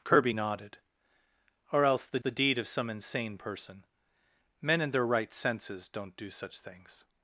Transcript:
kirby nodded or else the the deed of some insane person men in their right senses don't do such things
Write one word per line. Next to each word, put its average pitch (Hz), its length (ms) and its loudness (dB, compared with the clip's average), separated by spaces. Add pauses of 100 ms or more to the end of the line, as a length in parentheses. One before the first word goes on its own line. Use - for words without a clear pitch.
kirby 123 300 6
nodded 107 480 -4 (920)
or 143 140 6
else 135 220 4
the 135 120 -2
the 131 120 0
deed 135 280 2
of 113 100 -2
some 120 220 0
insane 107 480 -4
person 98 480 -10 (760)
men 160 200 2
in 143 100 0
their 127 140 4
right 117 280 2
senses 104 540 -4
don't 98 280 -10
do 104 140 -10
such - 300 -10
things 92 460 -18 (180)